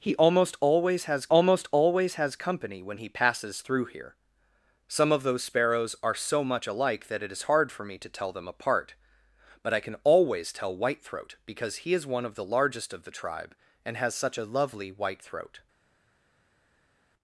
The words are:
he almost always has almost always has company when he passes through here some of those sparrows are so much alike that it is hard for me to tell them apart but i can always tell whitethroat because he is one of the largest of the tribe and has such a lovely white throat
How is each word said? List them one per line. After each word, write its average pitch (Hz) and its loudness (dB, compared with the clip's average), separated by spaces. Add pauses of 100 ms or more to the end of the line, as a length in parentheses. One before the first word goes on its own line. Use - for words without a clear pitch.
he 190 0
almost 175 6
always 170 2
has 143 -2
almost 180 6
always 175 4
has 143 -2
company 101 -6
when 101 -10
he 107 -12
passes 117 0
through 131 0
here - -16 (720)
some 151 2
of 139 2
those 127 0
sparrows 117 0
are 113 0
so 147 -2
much 127 -2
alike 113 -4
that 104 -4
it 98 -10
is - -8
hard 151 4
for - -12
me 98 -10
to - -16
tell 95 -8
them 90 -10
apart - -2 (680)
but 110 0
i 107 0
can 107 -10
always 147 4
tell 95 -6
whitethroat - -6 (120)
because 110 -8
he 175 -2
is 160 -2
one 123 -2
of 104 -8
the 104 -6
largest 123 0
of 87 -14
the - -16
tribe 82 -10 (280)
and 117 -8
has 120 -2
such - -4
a 113 -6
lovely 113 -4
white 98 -6
throat - -14 (1600)